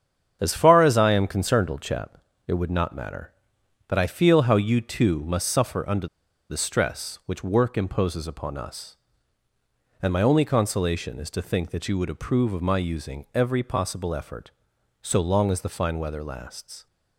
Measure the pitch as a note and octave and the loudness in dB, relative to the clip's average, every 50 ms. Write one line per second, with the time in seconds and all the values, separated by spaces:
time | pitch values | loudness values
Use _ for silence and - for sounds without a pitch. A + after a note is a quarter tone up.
0 | _ _ _ _ _ _ _ _ G2 F#2+ - - - D#3+ E3+ E3+ E3 D3+ A#2 A2+ | _ _ _ _ _ _ _ _ -4 -4 -2 6 8 8 8 10 8 6 6 6
1 | A2 G#2+ G#2+ G2+ G2 F#2 - G2 F#2 - B2+ A#2 F#2+ E2 C#2+ C#2 - - - A#1+ | 6 6 6 4 2 2 0 -2 0 2 2 2 2 0 -4 -8 -4 -6 -4 -4
2 | G1+ - - - _ _ _ _ _ - F2+ F2 F2 E2 F2+ F2 E2+ - - C2+ | -6 -10 -14 -20 _ _ _ _ _ -4 -2 -2 0 0 0 0 0 -2 -4 -10
3 | A#1 G1+ G1+ G1+ - - _ _ _ _ _ _ _ _ _ _ _ - F#2+ F#2+ | -10 -10 -10 -12 -14 -16 _ _ _ _ _ _ _ _ _ _ _ -2 0 0
4 | F2+ F2 - - E3+ E3+ E3+ D#3 B2 A#2+ A2+ G#2 G2+ G#2+ A#2 A#2+ A2+ - - - | 0 0 0 2 6 6 6 6 6 6 4 4 4 2 0 0 0 -4 0 2
5 | B2+ G2+ E2 D2 D2+ E2 F2 F2+ - - - C#3 B2 - - F#2 - - G2+ G2+ | 4 4 4 0 -2 -2 -2 -2 -2 0 0 0 0 0 -2 -6 -4 -2 -2 -2
6 | F2 - _ _ _ _ _ _ _ _ D2 - - - - A#2+ F2+ B1+ - - | -4 -6 _ _ _ _ _ _ _ _ -8 -6 -6 -2 0 0 0 0 -4 -10
7 | - - - - _ - F#2 - - F#2+ F#2+ A#2 B2 A#2 - A2+ G2+ F#2 - - | -12 -14 -14 -14 _ -10 -8 -6 -4 0 2 2 2 2 0 -4 -4 -2 0 0
8 | F#2+ F2 D#2+ D#2+ D2+ D#2+ D2+ - - D2+ C#2+ C#2+ A#1 - - - - - _ _ | 0 0 -2 -6 -8 -8 -10 -8 -10 -8 -8 -8 -10 -10 -12 -16 -18 -18 _ _
9 | _ _ _ _ _ _ _ _ _ _ _ _ _ _ _ _ _ _ _ _ | _ _ _ _ _ _ _ _ _ _ _ _ _ _ _ _ _ _ _ _
10 | - F#2+ F2+ F2 G2+ B2 D3 D#3 D3 - C3+ A#2 G#2+ - - G#2 F2+ E2+ E2+ E2+ | -2 -2 0 2 2 4 4 2 2 2 2 0 0 0 0 -2 0 0 -2 -2
11 | - - - - - - - F#2+ - - - F#2 E2+ - - - - - G2+ F#2 | -6 -10 -10 -10 -12 -8 -8 -8 -6 -2 -4 -4 -2 -4 -8 -8 -4 -4 -2 -2
12 | F2+ D#2+ D#2 - - - C3 B2 B2 A2+ G2 F2 F2 F2+ F#2+ F#2+ F2+ E2+ E2 D#2 | -2 -4 -6 -10 -4 -2 0 0 0 0 -2 -2 0 0 0 0 0 -2 -4 -6
13 | D2 C#2 C2+ C#2+ D2 _ - B2 B2 B2 C3 B2 A#2+ - - G2 F#2 - - F#2 | -8 -10 -12 -12 -14 _ -2 0 0 0 0 -4 -4 -2 -2 -4 -4 -4 -6 -6
14 | F#2 F2 E2 C#2+ - - B1+ A#1 - - _ _ _ _ _ _ _ _ _ _ | -6 -4 -6 -6 -8 -10 -14 -16 -16 -18 _ _ _ _ _ _ _ _ _ _
15 | - - - G2+ E2+ E2+ F#2+ G2+ G#2 G2 F#2 F2+ - G2+ - - F#2 E2 E2 E2 | -6 0 0 0 2 2 2 2 2 2 0 -2 -4 -8 -4 -2 -2 -2 -2 -4
16 | D#2+ D2+ D2+ D2+ D2+ D2 C2+ B1 A#1+ A#1 - - - - - - - _ _ _ | -4 -6 -6 -8 -8 -10 -10 -12 -14 -14 -16 -18 -18 -18 -20 -20 -20 _ _ _
17 | _ _ _ | _ _ _